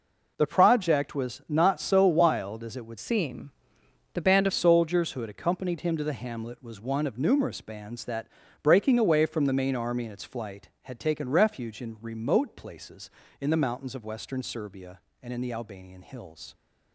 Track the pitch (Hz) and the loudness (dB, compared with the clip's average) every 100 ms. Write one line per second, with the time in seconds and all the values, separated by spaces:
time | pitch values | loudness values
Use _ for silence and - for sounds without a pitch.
0 | _ _ _ _ 151 - 190 240 170 147 | _ _ _ _ 2 6 6 6 4 0
1 | 143 147 127 - - 156 180 180 - 190 | 0 -4 -4 -8 -2 2 4 2 2 4
2 | 190 160 170 120 98 113 113 117 113 113 | 6 6 2 2 -4 -8 -8 -10 -10 -14
3 | - 233 147 92 143 _ _ _ _ _ | -2 -2 -2 -6 -14 _ _ _ _ _
4 | _ - 165 196 196 - 175 170 160 175 | _ -2 2 4 2 4 6 6 4 0
5 | 165 131 110 101 170 180 185 170 175 160 | -2 -6 -8 -2 -2 -2 -4 -4 -2 -2
6 | 147 123 123 117 113 120 120 104 117 139 | -4 -4 -6 -6 -8 -10 -14 -10 -4 -2
7 | 151 110 156 285 151 - - 107 104 117 | -2 -2 0 2 0 -4 -12 -12 -10 -10
8 | - 113 - _ _ _ 147 185 - 247 | -6 -6 -8 _ _ _ 4 6 6 4
9 | 208 151 156 160 143 135 135 131 120 123 | 4 4 2 2 2 2 0 -2 -2 -4
10 | 117 101 - 123 107 101 - _ - 123 | -6 -10 -10 -8 -8 -10 -16 _ -14 -4
11 | 156 151 127 151 214 - 117 107 117 110 | -2 -2 0 4 4 2 -8 -6 -10 -8
12 | 113 113 117 196 269 - 104 85 - 90 | -8 -4 2 2 2 -10 -14 -14 -16 -18
13 | - _ - _ 139 160 135 123 135 127 | -20 _ -20 _ -2 0 0 -2 -8 -10
14 | 107 110 - 131 - 117 104 98 90 92 | -10 -10 -8 -8 -6 -8 -10 -12 -16 -18
15 | _ _ 123 123 123 117 107 95 92 92 | _ _ -10 -6 -6 -6 -8 -14 -14 -18
16 | - 127 87 82 - _ _ _ _ | -14 -14 -14 -16 -20 _ _ _ _